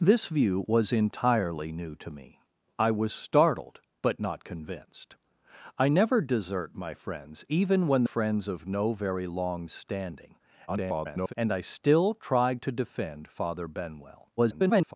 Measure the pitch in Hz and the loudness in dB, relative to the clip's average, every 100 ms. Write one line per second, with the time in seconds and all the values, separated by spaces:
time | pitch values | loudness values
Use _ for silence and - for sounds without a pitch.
0 | 160 240 - 156 110 92 - 113 107 113 | 6 4 2 2 4 2 2 2 4 2
1 | 107 - 123 120 90 80 80 80 85 76 | 2 2 2 2 0 -4 -6 -6 -8 -10
2 | - 73 65 _ _ _ _ - 113 107 | -12 -14 -16 _ _ _ _ -2 0 0
3 | 107 - - 147 165 120 65 - _ _ | -2 -4 2 6 6 2 -8 -20 _ _
4 | 123 - 101 80 - 85 78 82 - - | 0 0 -4 -4 -8 -8 -8 -10 -12 -20
5 | - - _ _ _ - - - 139 151 | -20 -20 _ _ _ -20 -18 0 4 4
6 | 226 247 131 120 87 95 82 - 85 76 | 4 2 2 0 0 -4 -4 -8 -8 -8
7 | - 80 73 76 - 160 190 190 170 135 | -8 -8 -10 -18 -2 0 2 2 4 4
8 | 120 120 107 107 98 87 87 101 107 107 | 2 2 0 0 -2 -6 -4 -2 -2 0
9 | 98 92 92 87 90 87 85 - - 101 | -2 -2 -4 -4 -4 -4 -8 -12 -8 -6
10 | 92 78 - _ _ _ - 101 92 82 | -6 -10 -18 _ _ _ -8 -4 -2 -4
11 | 78 76 92 - 113 95 - - 143 160 | -4 -6 -6 -2 -2 -2 -6 -2 4 4
12 | 190 220 - 127 123 123 - 120 120 - | 4 -2 -2 2 2 0 -4 -4 -6 -4
13 | 90 73 78 - 87 85 85 78 85 78 | -6 -8 -14 -6 -4 -4 -6 -6 -8 -10
14 | 69 - _ - 117 - 185 208 160 | -16 -20 _ 0 0 2 2 4 2